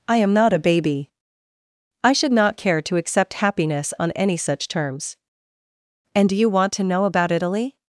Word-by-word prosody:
'I 230 0 +2
am 200 -3 +3
not 220 0 +4
a 180 - +3
baby. 155 -4 0 0.9
I 240 +2 +6
should 295 0 +1
not 215 -1 +3
care 175 -6 0
to 175 +3 -3
accept 190 +3 -1
happiness 160 -8 -1
on 170 0 -1
any 195 -3 -1
such 145 -3 -4
terms.' 145 -3 -6 1.0
'And 200 0 +4
do 195 - -2
you 225 +3 +3
want 195 -1 +1
to 200 - -2
know 185 +1 0
about 175 -3 +1
Italy? 195 +10 -2
190 Hz, 180 wpm, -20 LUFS, 170-210 Hz, 1.0 s, I